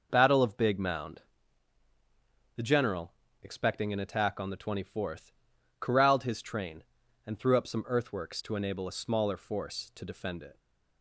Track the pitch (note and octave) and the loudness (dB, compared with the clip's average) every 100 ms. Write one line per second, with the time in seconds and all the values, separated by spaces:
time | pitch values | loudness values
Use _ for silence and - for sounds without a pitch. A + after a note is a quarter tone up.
0 | _ B2 C3+ C#3 A#2+ - A2 G2 F#2+ D#2+ | _ 6 6 6 4 4 2 2 -2 -4
1 | D#2 - _ _ _ _ _ _ _ _ | -8 -14 _ _ _ _ _ _ _ _
2 | _ _ _ _ _ - A2+ D3 B2 F2+ | _ _ _ _ _ -10 2 2 2 -2
3 | E2 _ _ _ - - A#2 - G#2 G2+ | -6 _ _ _ -18 -2 -2 0 -4 -2
4 | G2 A2 G2+ - G2 F#2+ - G2 F#2+ A2 | -2 0 0 0 -8 -6 -4 -4 -4 -4
5 | G2 D#2+ _ _ _ _ _ _ - B2 | -4 -6 _ _ _ _ _ _ 0 4
6 | C#3 C#3 B2 A2 - A2 F2+ D#2+ _ _ | 4 4 0 -6 -6 -6 -6 -10 _ _
7 | _ _ - A2 B2+ B2+ - A2+ - B2 | _ _ -10 -2 2 2 0 -8 -2 -4
8 | - G2 E2 - - G#2 G2+ F#2+ F#2 - | -2 -8 -8 -10 -6 -4 -2 -4 -6 -8
9 | - A2 G#2 F#2 - G#2 D2 - - - | -2 0 0 -2 -4 -6 -4 -10 -12 -14
10 | F2+ F#2 F#2+ F2 C#2+ - _ _ _ _ | -12 -8 -8 -8 -12 -20 _ _ _ _